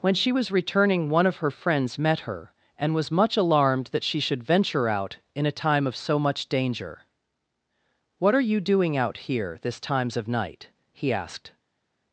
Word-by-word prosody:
When 190 Hz, +1 st, +3 dB
she 195 Hz, +8 st, +3 dB
was 250 Hz, -6 st, 0 dB
returning 190 Hz, -3 st, +2 dB
one 170 Hz, +4 st, +4 dB
of 185 Hz, -, -1 dB
her 150 Hz, -3 st, -1 dB
friends 140 Hz, -5 st, -1 dB
met 155 Hz, +1 st, +2 dB
her -, -, -10 dB, 0.3 s
and 150 Hz, +2 st, 0 dB
was 160 Hz, -2 st, -1 dB
much 210 Hz, +8 st, +3 dB
alarmed 145 Hz, -, +3 dB
that 150 Hz, -, -1 dB
she 155 Hz, -, -1 dB
should 140 Hz, -3 st, -1 dB
venture 155 Hz, -, +2 dB
out 100 Hz, -3 st, -3 dB, 0.2 s
in 145 Hz, -, -2 dB
a 150 Hz, -, +1 dB
time 145 Hz, -2 st, +1 dB
of 130 Hz, -, -3 dB
so 150 Hz, +5 st, -1 dB
much 145 Hz, -1 st, -1 dB
danger. 130 Hz, -4 st, -3 dB, 1.2 s
"What 195 Hz, +3 st, +4 dB
are 270 Hz, -, +5 dB
you 215 Hz, -5 st, +1 dB
doing 185 Hz, -5 st, +2 dB
out 120 Hz, -5 st, -1 dB
here 105 Hz, -, -5 dB
this 120 Hz, -1 st, -6 dB
times 130 Hz, -4 st, -2 dB
of 120 Hz, -3 st, -3 dB
night?" 115 Hz, -7 st, -5 dB, 0.2 s
he -, -, -2 dB
asked. -, -, -7 dB
150 Hz, 190 wpm, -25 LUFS, 130-185 Hz, 1.2 s, are